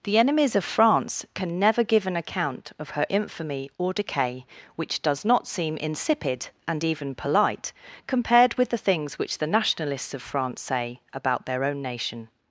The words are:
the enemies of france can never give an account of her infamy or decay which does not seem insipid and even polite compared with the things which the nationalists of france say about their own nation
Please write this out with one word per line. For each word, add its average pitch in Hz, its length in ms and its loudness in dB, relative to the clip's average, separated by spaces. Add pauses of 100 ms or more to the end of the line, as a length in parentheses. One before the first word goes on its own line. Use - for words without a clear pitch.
the 208 140 2
enemies 277 380 4
of 196 80 2
france - 720 2
can 175 240 -4
never 220 240 4
give 202 240 2
an 180 80 -2
account 165 640 -4
of - 120 -8
her 147 160 0
infamy 151 720 -2
or 180 140 0
decay 127 540 -2 (300)
which - 260 -4
does 147 240 0
not 233 200 4
seem 160 300 -4
insipid 156 720 -2 (180)
and 160 200 -2
even 147 280 -2
polite 143 600 0 (320)
compared 247 480 4
with 247 160 2
the 226 80 0
things 165 420 -2
which - 220 -4
the 151 80 0
nationalists 160 680 -2
of 135 80 -8
france 131 400 -4
say 123 400 -4 (140)
about 127 320 -2
their 127 160 -2
own 143 180 -2
nation 120 480 -6 (220)